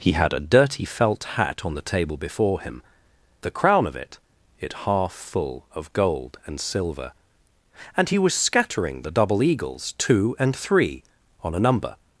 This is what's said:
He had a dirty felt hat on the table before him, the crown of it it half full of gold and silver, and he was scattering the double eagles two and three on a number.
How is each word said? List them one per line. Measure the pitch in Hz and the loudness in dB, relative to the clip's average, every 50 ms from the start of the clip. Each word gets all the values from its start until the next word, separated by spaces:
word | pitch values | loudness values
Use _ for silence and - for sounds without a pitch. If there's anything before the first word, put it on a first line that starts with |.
He | - 90 78 | 4 2 4
had | 78 82 73 69 | 4 2 2 0
a | 67 | -4
dirty | 76 78 - 131 139 139 - - - | 0 6 6 6 6 4 0 -6 -8
felt | - - - 120 107 107 - - - - | -8 0 2 2 2 2 -2 -6 -8 -2
hat | - 107 - - - - | -2 -2 -2 -2 -6 -6
on | - 78 | -6 -6
the | 90 - | -6 -6
table | - - 92 85 76 78 | -2 -2 0 0 -2 -4
before | 71 82 85 - - 110 98 98 87 | -6 -8 -8 -2 0 0 0 0 -2
him, | - - - - _ _ _ _ _ _ _ _ _ _ _ _ | -6 -10 -12 -14 _ _ _ _ _ _ _ _ _ _ _ _
the | - - | -10 -8
crown | - - - 185 208 190 120 | -4 2 4 4 4 4 2
of | 80 67 | 0 -4
it | 62 67 - - - _ _ _ _ _ _ _ _ | -8 -12 -14 -18 -20 _ _ _ _ _ _ _ _
it | - - - | -10 -10 -10
half | - - 101 101 98 92 90 | -6 -2 0 2 2 0 -2
full | - - - - - 95 78 67 64 65 _ _ - | -4 -12 -16 -6 -4 -4 -4 -4 -8 -12 _ _ -12
of | 80 80 - _ | -12 -12 -6 _
gold | 104 98 92 78 65 64 62 - - - | 0 2 2 0 -2 -6 -12 -16 -16 -12
and | - 76 69 | -12 -10 -8
silver, | - - - 101 90 85 73 65 65 - - _ _ _ _ _ _ _ _ _ _ _ _ - - - - | -8 -4 -4 -2 -4 -4 -6 -8 -12 -12 -14 _ _ _ _ _ _ _ _ _ _ _ _ -20 -20 -6 -2
and | - - - | 0 0 2
he | 190 | 2
was | 202 185 180 - | 2 2 2 2
scattering | - - - - 240 233 - - 110 90 76 65 65 - | 0 -2 2 2 0 0 0 -2 -2 -2 -2 -4 -6 -10
the | 78 | -2
double | 82 117 107 95 104 98 131 | 2 2 2 4 4 2 2
eagles | 170 165 110 73 65 64 64 - - - - | 2 2 0 -4 -8 -8 -10 -10 -12 -6 -6
two | - - 120 101 98 113 135 - | 2 4 4 4 4 0 0 0
and | 131 135 135 | 0 0 0
three | - - - 196 185 123 78 67 64 _ _ _ _ _ _ _ _ - | -2 -2 2 2 2 2 2 -4 -10 _ _ _ _ _ _ _ _ -6
on | - 80 | -4 0
a | 90 | 2
number. | 110 127 127 117 - 57 52 _ _ _ _ _ | 2 2 2 2 -2 -6 -10 _ _ _ _ _